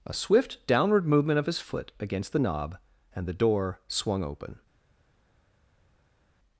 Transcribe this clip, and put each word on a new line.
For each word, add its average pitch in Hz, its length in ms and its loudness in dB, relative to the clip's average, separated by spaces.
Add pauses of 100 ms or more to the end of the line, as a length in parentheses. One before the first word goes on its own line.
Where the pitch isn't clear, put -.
A - 100 -12
swift - 520 2
downward 180 400 4
movement 147 320 4
of 147 80 0
his 170 140 -4
foot - 400 -8
against 98 340 -6
the - 80 0
knob 80 380 -2 (380)
and 92 100 -4
the 90 60 -4
door 98 560 0
swung 95 340 -4
open. - 380 -10 (2000)